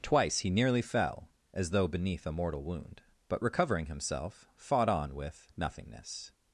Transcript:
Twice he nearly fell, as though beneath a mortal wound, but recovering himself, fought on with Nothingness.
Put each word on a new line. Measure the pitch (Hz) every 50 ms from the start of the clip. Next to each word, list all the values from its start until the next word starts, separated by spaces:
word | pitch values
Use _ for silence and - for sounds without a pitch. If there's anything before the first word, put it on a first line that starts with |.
Twice | - - 147 143 107 80 - -
he | - 98
nearly | 90 104 127 131 123 120
fell, | 113 - - 117 95 65 - - - - _ _ _ _ -
as | 92 92 82
though | 90 101 95
beneath | 82 78 85 90 95 90 80 -
a | -
mortal | 78 82 87 85 76 71 71
wound, | 80 87 78 - - - - _ _ _ _ _
but | _ 92 -
recovering | 117 117 - - 180 147 107 85 80
himself, | 73 80 69 - - 78 65 71 98 - - - _ _
fought | _ - - 143 127 117 110
on | 101 80 73 69 67
with | 71 71 73 - - - _ -
Nothingness. | - 82 78 - - - - - 55 - - - - - - _ _ _ _